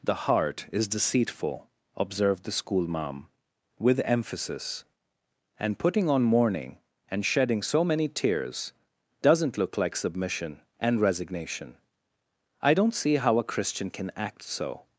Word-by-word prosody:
"The - - -1
heart - - +1
is 110 +1 0
deceitful," 110 +3 0 0.3
observed 100 -1 0
the 105 - -7
schoolma'am 80 -9 -2 0.5
with 125 +3 +4
emphasis, 120 -2 -2 0.8
"and 105 -1 -2
putting 180 0 +2
on 135 -3 +4
mourning, 115 - +2 0.3
and 100 +1 -2
shedding 125 -4 +3
so 150 +10 +2
many 155 -2 +1
tears, 65 - -2 0.5
doesn't 160 -5 +5
look - - -2
like - - 0
submission 85 -4 -3 0.2
and 120 0 +2
resignation. 90 -9 -2 0.8
I 145 - +6
don't 215 +6 +3
see 150 0 +3
how 125 -4 +3
a 120 - +2
Christian - - -3
can - - -7
act - - -6
so." - - -6
110 Hz, 130 wpm, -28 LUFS, 95-135 Hz, 0.8 s, I